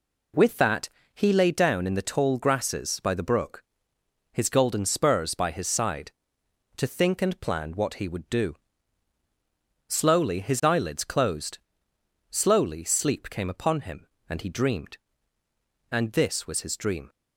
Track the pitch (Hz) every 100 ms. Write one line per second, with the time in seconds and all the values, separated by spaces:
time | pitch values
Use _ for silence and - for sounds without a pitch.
0 | _ _ _ - 233 - 220 151 - _
1 | _ - 202 196 180 - 170 95 92 95
2 | - - 135 127 139 135 - 76 65 -
3 | 101 92 90 120 73 - _ _ _ _
4 | _ _ _ - 117 135 127 107 98 -
5 | 151 107 80 - 87 82 87 - 113 73
6 | 73 _ _ _ _ _ _ - 127 -
7 | 180 185 190 180 - 82 78 90 101 -
8 | 95 87 - 120 98 76 _ _ _ _
9 | _ _ _ _ _ _ _ _ _ -
10 | 156 170 135 90 98 131 156 170 87 73
11 | - - 117 76 - - _ _ _ _
12 | _ _ _ - 185 214 110 78 85 -
13 | 143 107 - - 92 92 160 160 98 73
14 | _ _ _ 90 98 82 131 95 - -
15 | _ _ _ _ _ _ _ _ _ 117
16 | 117 160 120 - - 85 - - 107 85
17 | 67 _ _